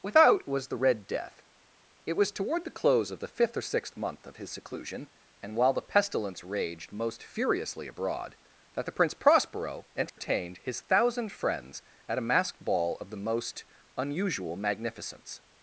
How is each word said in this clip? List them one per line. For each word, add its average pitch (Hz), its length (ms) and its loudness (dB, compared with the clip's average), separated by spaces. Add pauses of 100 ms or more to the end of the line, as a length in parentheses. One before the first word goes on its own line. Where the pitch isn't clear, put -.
Without 208 440 6
was 135 220 -2
the 127 80 -2
"Red 117 320 2
Death." - 360 -6 (600)
It 165 80 -2
was 190 180 2
toward 285 320 -2
the - 160 -12
close 120 320 4
of 92 80 -8
the 98 80 -6
fifth - 300 0
or 127 40 -2
sixth - 360 -4
month 98 280 -6
of - 120 -16
his 101 120 -10
seclusion, - 640 -10 (300)
and 107 160 -6
while 127 160 4
the 127 80 0
pestilence 107 600 -2
raged 90 520 -4
most 113 280 -4
furiously 107 640 -2
abroad, 73 520 -4 (380)
that 123 100 -4
the - 80 -8
Prince 170 200 2
Prospero 85 760 2 (100)
entertained 101 640 -2
his - 200 -6
thousand 220 540 0
friends 71 480 -4 (260)
at 113 100 -2
a 123 60 -2
masked 143 400 0
ball 87 360 0
of 95 100 -10
the 104 80 -8
most 113 480 -4 (320)
unusual 139 580 -2
magnificence. 104 880 -6 (220)